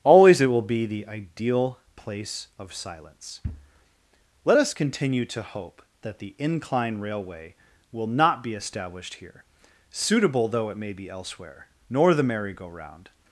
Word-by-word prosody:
Always 185 Hz, -3 st, +11 dB
it 135 Hz, -, +6 dB
will 120 Hz, -2 st, +1 dB
be 115 Hz, +2 st, -2 dB
the 105 Hz, -1 st, -8 dB
ideal 115 Hz, +5 st, -3 dB, 0.2 s
Place 105 Hz, -1 st, -9 dB
of -, -, -16 dB
Silence. -, -, -13 dB, 1.0 s
Let -, -, +6 dB
us 290 Hz, -1 st, +4 dB
continue 140 Hz, -, -2 dB
to -, -, -8 dB
hope -, -, -13 dB, 0.2 s
that -, -, -12 dB
the 100 Hz, -1 st, -14 dB
incline 130 Hz, -8 st, -3 dB
railway 95 Hz, -6 st, -10 dB, 0.4 s
will 115 Hz, -1 st, -6 dB
not 150 Hz, +9 st, +3 dB
be 115 Hz, -2 st, -6 dB
established 90 Hz, -3 st, -9 dB
here, -, -, -21 dB, 0.5 s
suitable 185 Hz, -, +2 dB
though 110 Hz, -2 st, -3 dB
it 105 Hz, -, -11 dB
may 105 Hz, -1 st, -8 dB
be 95 Hz, -1 st, -14 dB
elsewhere, 95 Hz, -1 st, -13 dB, 0.2 s
nor 165 Hz, +8 st, +5 dB
the 150 Hz, -, +2 dB
merry 105 Hz, -6 st, -3 dB
go 90 Hz, 0 st, -15 dB
round. 85 Hz, +1 st, -17 dB
115 Hz, 155 wpm, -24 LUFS, 100-135 Hz, 1.0 s, Always